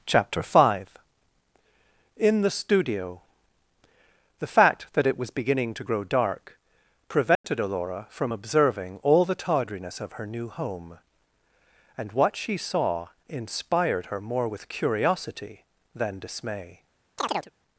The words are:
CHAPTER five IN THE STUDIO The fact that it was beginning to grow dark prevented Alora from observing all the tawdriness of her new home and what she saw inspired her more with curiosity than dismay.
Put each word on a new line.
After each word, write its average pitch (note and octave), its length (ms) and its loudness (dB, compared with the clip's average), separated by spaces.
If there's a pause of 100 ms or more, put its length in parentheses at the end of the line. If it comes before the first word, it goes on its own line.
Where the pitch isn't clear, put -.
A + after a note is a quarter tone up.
CHAPTER - 360 2
five A2 440 4 (1300)
IN G#3+ 240 4
THE G3 80 4
STUDIO G2+ 720 0 (1160)
The D3 80 -6
fact - 460 4
that C#3+ 140 2
it C3+ 100 2
was B2 120 -6
beginning B2 460 -2
to A2 100 -10
grow G#2 200 -2
dark G#2+ 500 -2 (560)
prevented D3 500 0
Alora F#2+ 500 -4
from B2 240 -4
observing G#2 720 0
all D#3+ 220 6
the F3+ 100 -2
tawdriness G#2 640 -4
of G#2 140 -10
her G#2+ 140 -8
new A#2 220 -8
home F2+ 500 -10 (960)
and G#2 160 -8
what C#3+ 240 4
she G#3 200 -4
saw F2+ 500 -2 (200)
inspired C3 760 -2
her G2+ 160 -6
more A#2+ 260 -2
with G#2+ 240 -6
curiosity A2+ 960 -2 (300)
than G#2 240 -4
dismay. G2 600 -10 (960)